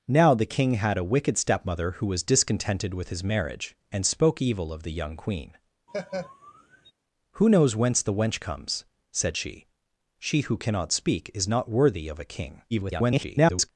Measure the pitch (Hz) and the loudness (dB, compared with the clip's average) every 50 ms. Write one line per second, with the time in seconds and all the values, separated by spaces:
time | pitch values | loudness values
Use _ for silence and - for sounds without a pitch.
0 | _ - 127 156 170 160 131 107 110 - - - 135 127 127 101 110 107 98 95 | _ 2 4 6 8 8 6 6 2 0 0 0 2 2 2 0 0 0 0 0
1 | 90 90 117 143 - - 107 - - - 104 95 - 92 87 82 85 87 87 - | 0 0 0 2 2 0 -2 0 0 0 0 0 0 -4 -2 -2 -2 -4 -2 -4
2 | 113 101 95 87 - - 131 131 - - 110 98 - - 101 92 - 92 92 90 | -4 -2 -2 -4 0 2 2 2 2 0 -2 -2 -2 -2 -2 -2 -4 -6 -6 -6
3 | 87 - 95 87 92 98 107 107 85 65 60 - - - _ _ _ _ - 98 | -8 -8 -8 -6 -4 -2 -2 -2 -2 -4 -6 -10 -12 -14 _ _ _ _ -6 -2
4 | 92 - - _ 156 160 156 - 135 123 113 95 85 78 80 78 82 87 78 82 | -2 -2 0 _ 2 2 2 2 -2 -2 -2 -2 -4 -6 -8 -8 -8 -8 -6 -6
5 | 78 76 78 76 - - 101 82 64 - _ _ _ _ _ _ _ _ - 202 | -6 -6 -8 -8 -6 -4 -4 -4 -6 -12 _ _ _ _ _ _ _ _ -10 -10
6 | 185 - 190 185 175 - - _ - - - _ _ _ _ _ _ - _ _ | -8 -6 -8 -10 -10 -10 -18 _ -20 -20 -20 _ _ _ _ _ _ -20 _ _
7 | _ _ _ _ _ _ _ - 208 226 214 180 151 131 107 107 120 123 120 - | _ _ _ _ _ _ _ 2 6 6 8 6 6 4 4 0 0 0 0 0
8 | - - 98 101 110 110 107 - - 90 73 - - - - - - _ _ _ | -2 0 0 0 0 0 -2 -4 -6 -8 -8 -8 -8 -8 -10 -10 -10 _ _ _
9 | _ _ - - - 87 76 - - 65 50 50 _ _ _ _ _ _ _ _ | _ _ -6 -2 -2 -2 -2 -4 -8 -8 -12 -14 _ _ _ _ _ _ _ _
10 | _ _ _ _ - - - 151 131 - 120 - - 123 104 98 82 - - - | _ _ _ _ -6 -2 0 0 0 0 -4 -2 0 -2 -2 -2 -2 -2 -4 -2
11 | _ 180 113 85 - - - 107 92 101 113 127 - - 107 117 147 143 98 87 | _ 0 -2 -2 -4 -8 -6 -6 -2 0 0 -2 -2 0 2 4 4 4 2 0
12 | 78 78 76 78 73 _ - - 85 69 82 - _ _ 117 107 98 98 87 82 | -8 -8 -8 -10 -12 _ -8 -10 -10 -10 -10 -20 _ _ -4 -2 -2 -2 0 0
13 | 117 123 123 143 - - 95 127 156 170 - - - _ _ | 2 2 2 0 -2 -2 2 4 4 4 4 0 -4 _ _